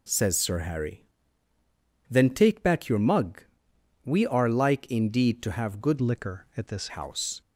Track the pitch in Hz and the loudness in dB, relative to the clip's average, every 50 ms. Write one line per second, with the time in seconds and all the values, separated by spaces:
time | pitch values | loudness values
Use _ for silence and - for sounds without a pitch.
0 | _ - - - 117 98 87 - - - 92 85 82 87 85 80 78 76 92 - | _ -4 -2 0 0 0 0 0 -2 -2 -2 -4 -4 -4 -4 -4 -6 -6 -8 -12
1 | _ _ _ _ _ _ _ _ _ _ _ _ _ _ _ _ _ _ _ _ | _ _ _ _ _ _ _ _ _ _ _ _ _ _ _ _ _ _ _ _
2 | _ _ 117 127 131 127 131 - 214 220 202 - - 185 170 156 - - 120 104 | _ _ 4 4 4 4 4 4 4 4 4 2 0 0 0 0 0 -2 0 2
3 | 104 135 202 185 113 90 95 - - _ _ _ _ _ _ _ _ _ _ _ | 2 2 2 2 0 -2 -8 -18 -20 _ _ _ _ _ _ _ _ _ _ _
4 | _ 123 143 196 226 - 131 123 123 117 113 123 135 139 143 135 - - 127 113 | _ -2 0 0 0 2 2 2 2 2 2 2 2 2 0 0 -2 -4 -2 0
5 | 110 107 107 123 127 120 113 - - 113 - 123 117 107 101 104 110 147 156 131 | 0 0 2 2 2 2 2 0 -6 -6 -4 -4 -4 -6 -6 -4 -2 -2 0 0
6 | 127 120 120 - - 98 92 95 - _ _ 120 107 - 107 98 - - - - | 0 -2 -2 -4 -6 -12 -12 -12 -18 _ _ -10 -10 -8 -8 -10 -10 -10 -10 -10
7 | 71 69 - - - - - - _ _ _ | -12 -10 -8 -8 -8 -8 -10 -12 _ _ _